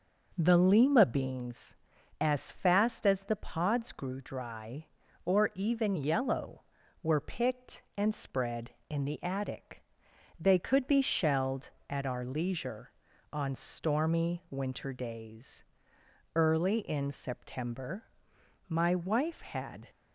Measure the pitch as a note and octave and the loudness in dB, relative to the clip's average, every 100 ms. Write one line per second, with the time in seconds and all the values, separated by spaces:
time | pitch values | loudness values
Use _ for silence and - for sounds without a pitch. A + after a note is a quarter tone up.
0 | _ _ _ - D#3+ F3 F#3 G#3 C4+ C#4 | _ _ _ 0 4 6 8 6 8 6
1 | D3+ C#3 C3 B2+ B2 B2+ - - _ _ | 6 4 -2 -4 -6 -8 -12 -16 _ _
2 | _ - D#3 D3 - - F3+ F3+ A#3 - | _ -2 0 0 -2 0 4 4 2 2
3 | G3+ G3 - A3 - E3 F3+ A#3+ - - | 2 2 -2 -4 -2 -2 0 0 -4 -8
4 | C3 C3 C3 C3+ A#2+ A2+ A2 C3+ - _ | -8 -8 -8 -8 -8 -10 -8 -10 -12 _
5 | _ _ - G3 G#3+ - G3+ A#3 G#3 F#3 | _ _ 0 2 2 0 -2 0 0 0
6 | C#3 F3 C4+ B2+ - - _ _ _ _ | 2 0 0 -2 -4 -14 _ _ _ _
7 | D#3+ D3+ - - A#3+ B3+ - - _ - | 0 0 0 -2 -2 -2 -10 -12 _ -2
8 | G#3+ G#3+ - C3 A#2+ A#2+ A#2 _ _ D3 | 0 0 -4 -2 -2 -4 -8 _ _ -4
9 | C#3 D3+ E3+ F#3+ G3 A2 _ - _ _ | -2 -4 -4 -4 -4 -8 _ -20 _ _
10 | _ _ _ - E3+ F#3 - C4+ - C#4 | _ _ _ 0 4 4 4 0 4 2
11 | C4 - D#3 C3+ C3 C3+ - _ - C#3+ | 2 0 2 2 0 -4 -8 _ -6 -4
12 | C3+ B2 B2 C#3 F3+ F3 B2+ A2 A#2 _ | -2 -4 -4 -2 -2 -2 -6 -8 -14 _
13 | _ _ _ D3+ C#3 C3 - - D#3+ D3 | _ _ _ -4 -4 -4 -6 -4 0 2
14 | D#3+ E3 E3+ F3 _ C3+ C3+ C3 C#3 B2+ | 2 2 0 -4 _ -4 -4 -4 -8 -6
15 | B2 A2+ A2+ A2 - - _ _ _ _ | -6 -6 -12 -14 -14 -14 _ _ _ _
16 | _ _ _ E3 D#3+ D#3+ F3+ A3 - D3 | _ _ _ 2 4 4 2 0 0 -2
17 | C#3 - - A#2+ - - A#2+ A#2+ C3 G3+ | -2 -2 -4 -6 -8 -6 -4 -6 -6 -8
18 | _ _ _ _ _ _ _ D#3+ E3+ F3+ | _ _ _ _ _ _ _ 0 2 2
19 | F3 A3 D#4+ - - - C3 A2 B2 _ | 0 0 0 -6 -8 -6 -6 -12 -16 _
20 | _ | _